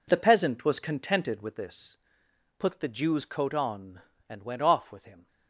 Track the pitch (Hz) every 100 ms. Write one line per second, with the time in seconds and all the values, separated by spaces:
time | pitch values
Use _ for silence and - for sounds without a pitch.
0 | - 175 214 220 160 117 151 143 - 147
1 | - 196 123 101 107 - 92 - - -
2 | _ _ _ _ _ _ 190 - 135 107
3 | 156 156 - - 139 151 131 101 95 95
4 | _ _ _ 107 107 120 151 160 - 98
5 | - 92 _ _